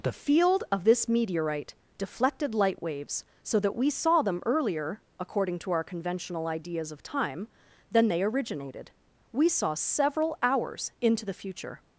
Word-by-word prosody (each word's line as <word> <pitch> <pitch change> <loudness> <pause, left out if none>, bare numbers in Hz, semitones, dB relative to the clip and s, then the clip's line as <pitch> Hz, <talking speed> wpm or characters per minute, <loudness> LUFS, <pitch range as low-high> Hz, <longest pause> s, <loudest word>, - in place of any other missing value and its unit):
The - - 0
field 350 +6 +4
of 195 -2 0
this 230 +3 +6
meteorite 170 -11 0 0.2
deflected 260 +5 -1
light 195 -3 +2
waves 145 -4 -4 0.2
so 215 - +2
that 200 -1 0
we 265 +5 +2
saw 325 +3 +4
them 180 -3 -1
earlier, 200 - 0 0.2
according 180 -1 -2
to 180 - -6
our 165 -2 +1
conventional 175 -1 -5
ideas 160 0 -4
of 150 -1 -13
time, 225 - -3 0.4
than 230 -1 +6
they 175 -2 +1
originated. 200 - -3 0.4
We 300 +8 +4
saw 155 - +1
several 300 - +1
hours 250 0 +1
into 225 -2 +3
the 195 - -4
future. 190 -1 -10
200 Hz, 155 wpm, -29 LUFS, 170-260 Hz, 0.4 s, this